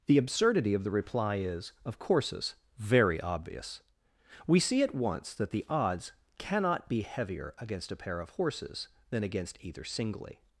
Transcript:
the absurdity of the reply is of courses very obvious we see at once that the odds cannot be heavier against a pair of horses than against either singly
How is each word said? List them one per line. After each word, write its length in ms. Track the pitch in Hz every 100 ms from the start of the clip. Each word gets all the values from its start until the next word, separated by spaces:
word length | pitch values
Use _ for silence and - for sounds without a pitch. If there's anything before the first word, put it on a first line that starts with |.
| -
the 100 | 143
absurdity 560 | 127 - 226 202 107
of 100 | 101
the 80 | 98
reply 460 | 101 - 123 107 101
is 340 | 92 87 - _
of 140 | - -
courses 560 | - 175 - - - - _ -
very 440 | 104 123 101 80
obvious 600 | 87 85 87 - - - _ _ _ _ _ - -
we 120 | 175
see 240 | - 262
at 120 | 269
once 380 | 135 117 82 -
that 180 | - 107
the 140 | 107 -
odds 420 | 151 104 90 - - _ -
cannot 520 | - 208 185 175 -
be 120 | 117
heavier 520 | 101 - 101 82 71 -
against 320 | 113 95 -
a 40 |
pair 240 | 95 - 87
of 120 | 82
horses 560 | - 170 - - - - _ _
than 140 | 117
against 400 | 104 98 87 -
either 200 | 90 -
singly 580 | - - 110 101 - - _ _